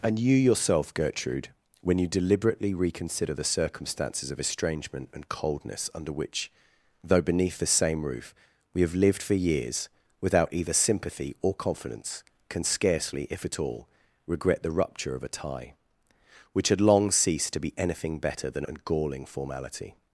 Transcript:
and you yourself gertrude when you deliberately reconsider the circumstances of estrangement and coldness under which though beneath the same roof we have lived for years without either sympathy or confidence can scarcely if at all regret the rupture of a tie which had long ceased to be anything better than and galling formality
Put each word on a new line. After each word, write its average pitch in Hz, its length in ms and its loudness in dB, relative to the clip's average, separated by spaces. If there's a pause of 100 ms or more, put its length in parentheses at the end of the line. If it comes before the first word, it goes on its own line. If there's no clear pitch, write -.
and 113 140 0
you 123 180 4
yourself 110 600 4
gertrude 67 540 -2 (320)
when 90 180 4
you 90 80 2
deliberately 98 680 2
reconsider 85 640 -2
the 73 80 -6
circumstances - 880 -4
of 65 80 -6
estrangement 71 760 -4
and 69 160 -14
coldness 71 640 -4
under 78 180 -8
which - 400 -6 (520)
though 90 180 6
beneath 87 380 0
the 82 80 0
same 80 360 2
roof 62 300 -8 (400)
we 90 80 2
have 85 140 4
lived 98 260 4
for - 140 0
years 76 540 0 (300)
without 90 320 4
either 85 220 -2
sympathy - 680 0
or 95 100 2
confidence - 720 -6 (260)
can 85 140 -4
scarcely 78 640 0
if - 160 -6
at - 140 -4
all 60 280 -6 (380)
regret 82 380 0
the 82 80 -2
rupture 80 440 -2
of 64 80 -8
a 65 60 -10
tie 65 460 -10 (800)
which - 160 0
had 98 120 6
long 104 300 8
ceased - 420 0
to - 60 -4
be 76 180 -4
anything 82 420 -4
better 71 300 -4
than 69 180 -6
and 76 160 -12
galling 73 420 -2
formality 67 720 -10 (180)